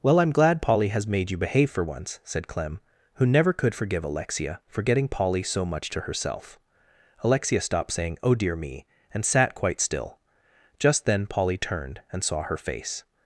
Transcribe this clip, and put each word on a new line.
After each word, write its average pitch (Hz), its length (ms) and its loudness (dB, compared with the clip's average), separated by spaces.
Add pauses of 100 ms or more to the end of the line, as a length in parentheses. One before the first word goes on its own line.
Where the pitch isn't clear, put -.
"Well, 151 160 6
I'm 165 120 4
glad 160 320 4
Polly 107 240 4
has 107 180 -2
made 98 240 0
you 92 80 -4
behave 131 320 2
for 92 140 -2
once," 78 400 -8
said - 240 -6
Clem, 78 320 -6 (360)
who 131 100 4
never 156 280 4
could 120 220 0
forgive 95 280 -4
Alexia 76 640 -6
for - 140 -6
getting 123 260 2
Polly 92 360 0
so 95 200 -2
much 82 280 -4
to 80 100 -4
herself. - 580 -8 (600)
Alexia 113 420 2
stopped - 300 -2
saying, 85 320 -4
"Oh 127 100 4
dear 98 220 0
me!" 73 320 -10 (260)
and 110 100 -4
sat - 320 2
quite - 240 -2
still. - 400 -4 (600)
Just - 260 2
then 101 220 2
Polly 92 300 0
turned 71 440 -6 (100)
and 90 120 -6
saw 76 180 -2
her 78 160 -4
face. - 460 -8 (220)